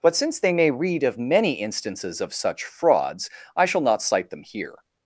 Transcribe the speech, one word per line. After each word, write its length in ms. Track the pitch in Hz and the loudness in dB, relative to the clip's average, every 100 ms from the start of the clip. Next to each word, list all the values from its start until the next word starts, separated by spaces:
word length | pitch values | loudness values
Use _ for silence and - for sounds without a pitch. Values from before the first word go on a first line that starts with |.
But 140 | 165 | 2
since 240 | 165 302 302 | 2 -2 0
they 140 | 190 | 0
may 180 | 175 160 | 4 2
read 320 | 127 180 170 | 2 -2 0
of 140 | 127 113 | 0 -2
many 360 | 120 190 208 | 2 2 2
instances 680 | 110 107 - 110 92 92 82 | -2 -6 -6 -8 -8 -8 -6
of 120 | 92 | -8
such 300 | - 95 85 | -4 -4 -4
frauds, 640 | - - 170 101 67 190 - - - | -12 0 4 4 2 -6 -14 -14 -8
I 100 | - | 0
shall 160 | 180 185 | 0 2
not 200 | 135 107 | 2 0
cite 280 | - 95 90 | 0 0 -2
them 140 | 78 | -14
here. 320 | - 107 80 - _ _ | -12 -10 -10 -12 _ _